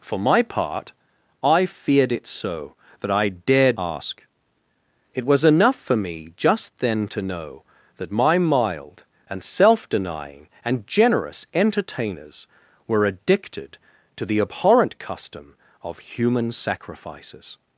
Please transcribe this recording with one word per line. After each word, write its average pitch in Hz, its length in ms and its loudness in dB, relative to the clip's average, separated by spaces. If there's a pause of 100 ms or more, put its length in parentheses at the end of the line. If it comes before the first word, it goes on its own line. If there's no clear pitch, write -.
For - 180 -6
my 143 220 4
part, 90 500 -4 (500)
I 160 240 4
feared 139 460 2
it - 160 -4
so 80 480 -8 (240)
that 104 100 -6
I 104 200 2
dared 127 500 2
ask. 82 480 -8 (880)
It 120 100 -4
was 139 200 2
enough 170 320 6
for - 180 -2
me 85 400 -4
just - 440 -2
then 110 300 0
to 101 140 -6
know 82 400 -8 (340)
that 92 140 -8
my 131 260 2
mild 104 680 -2 (240)
and 95 140 -8
self 220 460 2
denying 78 600 -4 (160)
and 117 220 -2
generous 165 680 0
entertainers 117 960 -2 (380)
were 107 180 2
addicted 101 760 -2 (380)
to 117 80 -6
the 104 160 0
abhorrent 190 580 2
custom - 560 -12 (280)
of 85 160 -10
human 120 520 0
sacrifices. - 1080 -8 (180)